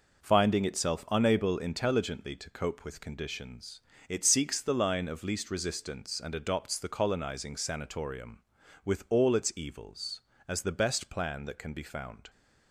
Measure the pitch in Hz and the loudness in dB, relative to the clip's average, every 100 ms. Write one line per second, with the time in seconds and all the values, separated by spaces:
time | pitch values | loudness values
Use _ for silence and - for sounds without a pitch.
0 | _ _ - 104 104 101 95 - 85 80 | _ _ 6 8 8 6 2 0 0 0
1 | - 107 113 110 98 90 87 85 123 127 | 0 4 6 6 4 0 -2 -2 2 2
2 | 92 76 69 69 - - 87 82 - - | 0 -6 -8 -10 -12 -4 -4 -2 -12 -12
3 | - 73 76 - 64 60 - - _ - | -12 -8 -8 -8 -10 -14 -16 -18 _ -20
4 | - 185 - 131 143 - - 131 98 92 | -8 0 4 4 4 -2 0 2 2 2
5 | 90 78 95 104 - 92 87 - - 67 | -2 -4 -2 -4 -2 -2 -2 -4 -8 -10
6 | - - 80 80 73 92 - - 90 - | -8 -8 -6 -6 0 -2 -2 -6 -6 0
7 | 104 90 71 67 71 73 - 78 69 85 | 0 0 -4 -6 -8 -6 -4 -4 -6 -6
8 | 73 65 60 57 _ _ - - - 95 | -6 -6 -12 -16 _ _ -20 -8 -2 -2
9 | - 117 127 113 - - 73 64 52 - | 2 4 6 4 0 -6 -10 -10 -16 -12
10 | - - _ _ - 92 98 82 113 - | -10 -10 _ _ -6 -2 -2 2 2 2
11 | - - 85 69 71 - 80 76 73 76 | -4 -4 -4 -4 -8 -8 -8 -8 -8 -10
12 | 64 55 - _ _ _ _ | -10 -14 -20 _ _ _ _